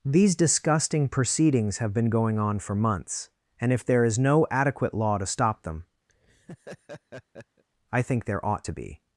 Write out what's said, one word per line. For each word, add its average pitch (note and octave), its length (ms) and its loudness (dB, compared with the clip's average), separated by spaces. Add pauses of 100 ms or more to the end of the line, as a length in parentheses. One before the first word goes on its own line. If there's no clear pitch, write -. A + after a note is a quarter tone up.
These F3 300 4
disgusting D#3 720 0
proceedings C3 680 2
have G#2+ 160 -4
been A2+ 160 2
going A2 300 0
on G#2 180 0
for G2+ 180 -6
months, G#2 540 -2 (300)
and A#2+ 120 0
if B2 140 0
there B2 180 4
is A2+ 140 2
no C#3+ 320 4
adequate C3+ 460 0
law G#2 240 0
to F#2+ 80 -4
stop A2+ 340 -2
them, D#2+ 240 -10 (2000)
I B2+ 120 0
think B2 240 -4
there G2+ 180 -4
ought G#2 220 -4
to F2 80 -8
be. C#2+ 320 -14 (160)